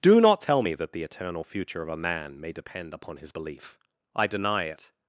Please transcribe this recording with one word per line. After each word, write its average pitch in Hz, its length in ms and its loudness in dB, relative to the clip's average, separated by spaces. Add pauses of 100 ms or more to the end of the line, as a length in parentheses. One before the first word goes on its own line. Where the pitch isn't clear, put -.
Do 208 180 10
not 214 220 6
tell 139 240 2
me 87 140 -2
that 78 180 -6
the 82 100 -6
eternal 85 400 -8
future 92 380 -8
of 78 80 -8
a 80 80 -6
man 80 420 -6
may 80 140 -10
depend 85 400 -12
upon 80 240 -14
his 76 160 -18
belief, 78 480 -14 (340)
I 107 140 0
deny 101 380 -2
it. 80 260 -12 (180)